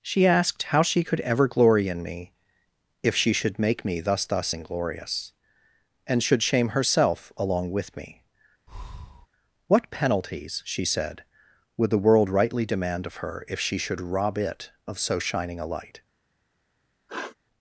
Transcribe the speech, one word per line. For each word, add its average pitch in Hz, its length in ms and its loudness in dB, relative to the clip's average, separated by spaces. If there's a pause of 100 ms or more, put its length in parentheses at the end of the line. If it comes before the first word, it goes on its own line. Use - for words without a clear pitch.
She - 240 2
asked 175 380 2
how 151 180 2
she 170 220 2
could - 180 -2
ever 123 260 2
glory 113 400 6
in 87 140 -4
me 85 320 -10 (680)
if 113 120 2
she - 180 2
should - 260 -2
make 107 260 0
me 90 140 -2
thus 98 260 0
thus 92 280 -2
inglorious, 82 800 -8 (760)
and 123 160 2
should 120 200 2
shame 120 260 2
herself 123 680 0
along 90 340 -2
with 98 240 -4
me. - 280 -16 (1400)
What 214 240 2
penalties, 92 760 -2
she - 200 -4
said, 80 400 -4 (520)
would 110 140 2
the 110 80 4
world 107 300 6
rightly 110 360 0
demand 92 400 -2
of 87 120 -10
her 85 320 -8
if 95 120 -6
she - 160 -4
should 90 240 -6
rob 95 380 -2
it - 320 -6 (160)
of 104 120 -10
so 92 200 -2
shining 87 400 -4
a 80 80 -6
light! 80 340 -10 (1600)